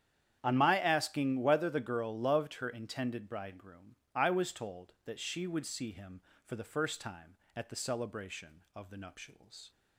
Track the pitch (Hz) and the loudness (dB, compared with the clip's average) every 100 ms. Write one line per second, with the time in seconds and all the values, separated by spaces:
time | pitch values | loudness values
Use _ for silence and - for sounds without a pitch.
0 | _ _ _ _ 123 127 147 190 175 156 | _ _ _ _ 4 6 6 6 6 4
1 | - 147 135 131 131 151 170 147 113 120 | 2 0 2 4 6 6 4 -2 0 -2
2 | 113 110 127 151 151 - 127 120 113 - | -2 0 4 4 2 -6 -6 -6 -8 -4
3 | 123 117 104 110 98 90 95 87 101 - | -2 -4 -6 -8 -8 -12 -18 -20 -20 -20
4 | _ 127 156 185 180 - 110 90 90 _ | _ 2 4 4 0 -4 -8 -8 -14 _
5 | - 110 - 170 180 165 - - 123 98 | -10 -8 -6 -4 -2 -2 -4 -6 -6 -8
6 | 98 92 _ _ - 110 - 151 156 - | -14 -16 _ _ -10 -8 -4 -2 -2 -2
7 | 113 90 80 95 _ - 117 - - 120 | -8 -10 -18 -20 _ -10 -8 -6 -2 -2
8 | 117 107 95 - 82 80 _ - 95 98 | -2 -6 -8 -10 -12 -20 _ -14 -12 -12
9 | 92 - - - - - - _ _ | -12 -14 -18 -18 -20 -18 -18 _ _